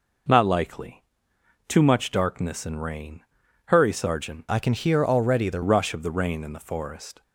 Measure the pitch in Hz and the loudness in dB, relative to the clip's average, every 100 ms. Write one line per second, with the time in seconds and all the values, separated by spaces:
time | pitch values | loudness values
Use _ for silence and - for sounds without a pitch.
0 | _ _ - 123 101 87 82 - - - | _ _ 4 4 6 0 -2 -8 -16 -16
1 | _ _ _ _ _ _ - 165 147 123 | _ _ _ _ _ _ 0 4 4 4
2 | - 98 92 - 85 80 - 78 80 78 | 0 -2 -2 -2 -8 -6 -8 -8 -8 -8
3 | 78 78 _ _ _ _ - 175 127 - | -12 -16 _ _ _ _ 2 4 4 0
4 | 92 80 - 80 - 110 - 117 165 156 | -4 -4 -6 -14 -4 -2 0 0 0 0
5 | 139 127 117 127 101 87 90 104 - 82 | 2 2 2 0 0 -2 2 2 2 -6
6 | 82 85 90 80 76 80 - 82 73 78 | -4 -2 -2 -4 -8 -14 -10 -8 -8 -12
7 | - - _ | -18 -20 _